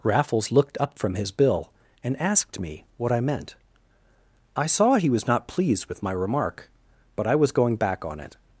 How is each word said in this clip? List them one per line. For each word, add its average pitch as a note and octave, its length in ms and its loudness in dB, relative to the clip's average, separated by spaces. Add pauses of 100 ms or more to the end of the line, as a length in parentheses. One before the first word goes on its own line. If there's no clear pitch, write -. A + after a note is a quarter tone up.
Raffles A2+ 480 2
looked C#3 280 4
up - 180 -4
from F#2 180 -2
his G2+ 160 -6
bill A2+ 400 2 (320)
and B2+ 160 -4
asked F#3+ 400 -4
me D#2 260 -10 (120)
what A#2+ 140 -2
I A#2+ 80 0
meant. B2 360 -4 (1000)
I C#3+ 100 0
saw A3+ 300 4
he F3 140 2
was A#2 180 0
not A#2+ 200 2
pleased D3 400 -2
with - 160 -10
my F#2+ 80 -4
remark, G2 580 -4 (460)
but G#2 120 -2
I B2 80 4
was D3+ 160 2
going A#2+ 240 2
back G2 280 -4
on D2+ 160 -10
it. - 180 -16 (240)